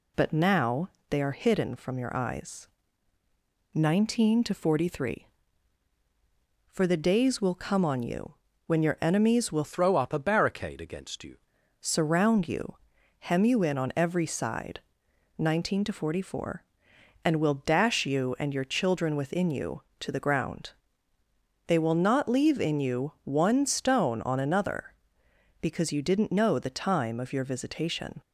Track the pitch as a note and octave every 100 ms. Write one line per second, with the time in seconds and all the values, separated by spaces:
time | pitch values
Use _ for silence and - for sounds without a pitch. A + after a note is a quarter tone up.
0 | _ - C#3 D#3 F3+ F#3+ A#2+ B2+ F#3 _
1 | _ D3 C#3 - A#3+ G3+ B2 B2 - B2+
2 | B2 B2+ A#2+ C#3 - - - _ _ _
3 | _ _ _ _ _ _ _ - D#3 F3
4 | A3 - A3 A3+ A#3 F#3+ E3 D#3 F3 -
5 | B2 - _ _ _ _ _ _ _ _
6 | _ _ _ _ _ _ _ - F#3 F3
7 | F3 G#3 C4 B3 F#3 F3+ - G3 E3 C3
8 | A#2 - - - _ _ - E3 D#3 -
9 | D#3+ G3 A3 A#3 A3+ D3+ D3 - F3+ F3
10 | B2 D3+ C#3 G#3+ C#3 - E2+ C#2 E2 D#2
11 | C#2 - C2+ B1+ _ _ _ _ - -
12 | D3+ E3+ G#3 A3+ E3+ E2+ - - _ _
13 | _ _ - F3 A3 B3+ E3 C#3 C3 -
14 | E3+ F3 D#3+ - A#2 - - - _ _
15 | _ _ _ - D#3+ D#3+ F3 G3 G#3 -
16 | D#3 E3+ F#3+ - - - _ _ _ -
17 | - _ - D#3 D3+ C#3+ - D#3+ A3+ -
18 | C#3 C3+ B2+ - D3 C#3 C3+ - F#3 F3+
19 | E3 D3 C#3 - F3+ B2+ E2+ C#2 _ _
20 | - C3+ C#3+ C#3+ A#2 - - _ _ _
21 | _ _ _ _ _ _ - E3+ D#3+ E3
22 | F#3+ A#3 - B3+ D4+ C4 D#3 D3 C3+ B2
23 | C#3+ _ - C#3 F3 B3+ C#4 - - C4
24 | D3 A2+ - C3 C#3 F#3+ - - - _
25 | _ _ _ _ _ _ E3 - D#3+ D3
26 | C#3 G3 G#3+ F#3 A3 C3 C3 - - F3+
27 | A2+ A2+ B2+ C3+ C3 B2+ - - D#3+ -
28 | - D3+ _